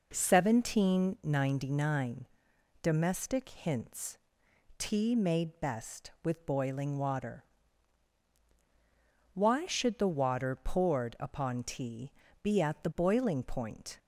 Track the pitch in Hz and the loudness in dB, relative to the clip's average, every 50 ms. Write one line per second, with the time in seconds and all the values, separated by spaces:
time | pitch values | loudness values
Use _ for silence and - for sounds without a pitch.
0 | _ _ - - - - 202 180 180 214 226 247 233 - - 220 196 185 185 185 | _ _ -6 -4 2 6 6 6 8 6 4 4 4 2 2 4 4 4 4 4
1 | 185 190 - - - 151 147 143 139 135 139 135 - 131 143 143 147 151 151 143 | 2 0 -2 -4 -2 0 2 2 2 2 0 0 -2 -2 0 0 0 2 0 0
2 | 131 120 117 - 123 _ _ _ _ _ _ _ _ _ _ _ - 165 160 156 | 0 -2 -6 -10 -14 _ _ _ _ _ _ _ _ _ _ _ 0 2 2 2
3 | 165 180 190 - - - 262 262 - - - - - 175 143 113 98 - - - | 2 0 0 -2 -4 -2 -4 -4 -4 -6 -20 -6 -4 -2 -2 -2 -4 -8 -12 -12
4 | - - - _ _ _ _ _ _ _ _ _ _ - - _ - - 214 208 | -12 -12 -12 _ _ _ _ _ _ _ _ _ _ -20 -12 _ -6 -2 -2 0
5 | 214 233 247 233 202 175 165 165 170 165 - _ - 143 117 110 - - - - | 0 2 2 2 2 2 2 2 0 -2 -6 _ -4 -4 -4 -4 -8 -12 -16 -16
6 | - - - _ - 165 160 - _ - 139 135 131 135 135 139 139 143 143 139 | -18 -20 -20 _ -4 -4 -4 -4 _ -2 -2 0 0 -2 -2 -4 -4 -4 -2 -2
7 | 139 135 135 131 131 117 117 - _ _ _ _ _ _ _ _ _ _ _ _ | -2 -2 -2 -4 -6 -8 -12 -14 _ _ _ _ _ _ _ _ _ _ _ _
8 | _ _ _ _ _ _ _ _ _ _ _ _ _ _ _ _ _ _ _ _ | _ _ _ _ _ _ _ _ _ _ _ _ _ _ _ _ _ _ _ _
9 | _ _ _ _ _ _ _ 185 196 220 247 285 349 - - - - 247 208 - | _ _ _ _ _ _ _ 2 2 2 2 2 -2 -4 -4 0 0 0 0 2
10 | 208 190 165 139 135 127 127 127 131 131 135 - _ - - 185 180 180 151 127 | 0 0 2 2 0 0 0 0 -2 -4 -4 -4 _ -2 0 2 2 2 2 0
11 | 120 117 - - 143 - - - 139 127 123 123 117 - - - 135 117 113 113 | -2 -4 -6 -8 -10 -8 -4 -4 -4 -2 -2 -4 -6 -8 -8 -8 -8 -8 -8 -10
12 | 123 143 _ - _ - - _ - 208 208 196 160 147 156 - - 170 - - | -14 -14 _ -20 _ -20 -20 _ -2 2 2 4 2 2 -2 -2 -6 -6 -2 0
13 | 170 185 208 247 262 220 160 131 123 - - 135 117 107 - - - - - - | 2 2 2 2 2 0 -2 -2 -2 -4 -4 -4 -4 -6 -10 -14 -16 -16 -18 -16
14 | _ | _